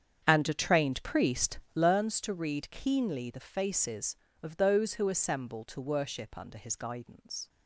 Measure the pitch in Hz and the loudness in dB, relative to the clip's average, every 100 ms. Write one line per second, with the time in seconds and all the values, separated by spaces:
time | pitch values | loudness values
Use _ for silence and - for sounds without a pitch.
0 | _ _ - 156 147 151 - 175 143 127 | _ _ 4 6 4 -2 4 4 4 -2
1 | - 311 175 123 - - - - 170 196 | -2 2 2 2 -2 -4 -6 2 4 4
2 | 220 - - 180 160 147 - - 269 269 | 0 -4 -6 -4 -2 -4 -6 -4 0 2
3 | 233 135 123 127 - 196 196 180 - 107 | 0 -2 -6 -10 -8 -4 -2 -2 -2 -4
4 | - - _ _ 160 160 196 202 220 - | -8 -10 _ _ -12 2 4 6 2 0
5 | 202 180 - 139 120 113 113 - 131 147 | 0 0 -2 -2 -4 -10 -10 -8 -2 -2
6 | 139 - 110 95 95 - 120 - 120 123 | -2 -6 -10 -12 -12 -14 -10 -6 -6 -8
7 | 123 - - - - _ | -12 -20 -12 -12 -12 _